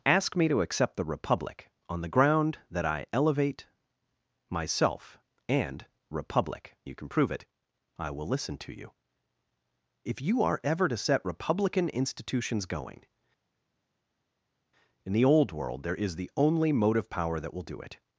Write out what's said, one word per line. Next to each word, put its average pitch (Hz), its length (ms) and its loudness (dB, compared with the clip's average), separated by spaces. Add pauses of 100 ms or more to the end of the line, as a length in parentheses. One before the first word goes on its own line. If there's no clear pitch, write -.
Ask 170 300 4
me 165 120 4
to 139 140 4
accept - 360 0
the 92 60 -2
republic, - 640 -2 (180)
on 85 140 -4
the 85 80 -4
ground 151 480 4 (140)
that 87 140 -2
I 76 280 -2
elevate 143 540 0 (840)
Myself - 680 -2 (300)
and, 82 380 -2 (240)
republic - 760 -4
you 65 120 -10
can 73 120 -12
prove 123 240 0
it, - 140 -8 (520)
I 78 120 -6
will 73 180 -6
listen 98 300 -4
to - 160 -12
you. 101 180 -14 (1120)
If 120 160 -4
you 202 220 0
are 165 240 2
ever 165 240 2
to 113 80 -2
set - 260 0
republican 175 680 0
institutions 120 760 -2
going, 62 380 -8 (2000)
in 95 80 -4
the 110 120 4
Old 139 280 6
World 69 300 -4
there 85 120 -2
is 92 220 -2
the 90 200 -6
only 156 340 2
motive 110 400 2
power 82 300 -2
that 73 140 -8
will 87 100 -6
do 76 160 -10
it!" - 180 -14 (200)